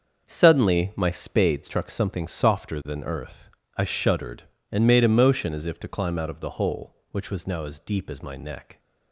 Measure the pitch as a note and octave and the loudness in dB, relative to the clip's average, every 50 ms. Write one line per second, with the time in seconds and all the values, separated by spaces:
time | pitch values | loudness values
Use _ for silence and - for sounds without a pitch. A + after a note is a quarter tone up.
0 | _ _ _ _ _ _ - - - E3 D#3+ C#3 A2+ F#2+ F2+ F2 F2 F#2+ - - | _ _ _ _ _ _ 0 6 6 8 8 8 4 4 4 4 2 0 -2 0
1 | F#2+ F2 E2+ - - - _ A2+ G2 E2+ D2+ C#2 - - - F#2 E2+ - - - | 0 0 0 -2 -12 -2 _ 2 2 2 2 -2 -6 -4 -4 -4 -4 -4 -4 -2
2 | A2 F#2+ - F2 E2 - - - - A#2 G2+ F#2 - - D#2+ D2 - D2+ D2 D2 | -2 -2 -2 -6 -8 -6 -4 2 2 2 2 2 -4 -8 -8 -8 -6 -6 -8 -6
3 | - - E2+ D2 B1 - - - - - _ _ _ _ _ - G2 - - - | -6 -6 -6 -6 -8 -10 -16 -20 -20 -20 _ _ _ _ _ -4 -4 -2 -4 -2
4 | - A2+ F#2 D#2 D2 A#1+ A#1 A1+ - _ _ _ _ _ G#2+ G#2 A2+ A#2 A#2+ B2 | 0 0 0 0 -2 -10 -12 -14 -18 _ _ _ _ _ 0 2 4 6 6 6
5 | A#2+ A2 A2 A#2 B2+ C3+ C3 - - E2 D#2 D2+ D2+ E2+ D#2+ _ - - - - | 6 4 4 6 4 4 2 2 -2 -4 -4 -4 -4 -6 -6 _ -10 -10 -6 -4
6 | F#2+ F2 F2 E2 D#2+ D#2 D2+ D#2 D#2+ C#2+ - - G#2 F2+ C#2 - - - _ _ | -4 -2 -2 -4 -4 -6 -6 -8 -8 -10 -4 -2 -2 -2 -2 -6 -10 -16 _ _
7 | _ _ - G2+ - - G2+ F2 - F#2+ F2+ E2 D#2 D2+ D2+ D2 _ - G#2 G2 | _ _ -8 -8 -6 -6 -8 -6 -4 -6 -6 -4 -6 -8 -10 -12 _ -4 -4 -4
8 | F#2+ - C#2+ C#2 D2+ C#2+ C2+ C2+ C#2+ D2+ C#2+ C#2 - _ - _ _ _ _ _ | -4 -6 -10 -10 -10 -12 -10 -10 -10 -10 -10 -12 -14 _ -20 _ _ _ _ _
9 | _ _ | _ _